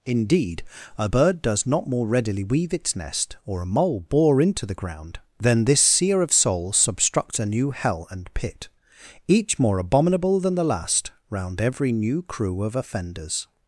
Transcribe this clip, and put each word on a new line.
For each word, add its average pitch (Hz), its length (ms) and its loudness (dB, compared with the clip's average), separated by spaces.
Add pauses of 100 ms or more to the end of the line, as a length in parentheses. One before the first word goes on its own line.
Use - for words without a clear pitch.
Indeed, 113 580 0 (340)
a 107 100 0
bird 156 360 2
does 107 240 0
not 147 220 0
more 123 180 0
readily 107 380 0
weave 160 280 0
its - 220 -4
nest, - 500 -6
or 92 160 -4
a 87 60 -6
mole 120 340 0
bore 143 400 4
into 185 240 2
the 98 100 -6
ground, 80 440 -10 (200)
than 117 260 4
this 139 160 4
seer 190 400 2
of 165 100 0
souls 92 460 0
substructs - 640 0
a 110 40 -2
new 117 260 0
hell 92 380 -4
and 92 240 -12
pit, - 360 -6 (580)
each 214 320 2
more 101 200 2
abominable 175 600 2
than 185 160 0
the 175 80 0
last, 101 480 -2 (200)
round 92 300 -6
every 127 300 0
new 117 320 0
crew 98 400 -4
of 110 140 -4
offenders. 90 720 -8 (180)